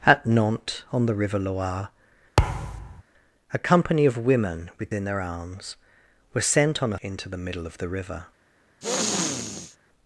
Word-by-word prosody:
At 145 -2 +8
Nantes, 115 -1 +2
on 125 -2 +2
the 115 - +2
river 105 0 -1
Loire, 95 0 -3 1.7
a - - +1
company 170 -4 +5
of 125 -4 +4
women, 105 -9 +1
with 110 0 -8
in 100 -2 -3
their 100 0 -2
arms, 90 +2 -9 0.6
were - - 0
sent 150 -1 +4
on 130 - +1
a 100 - -4
into 95 -1 -8
the 90 - -8
middle 90 -2 -7
of 85 - -16
the 90 - -5
river. 95 +1 -7
100 Hz, 145 wpm, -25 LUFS, 90-115 Hz, 1.7 s, At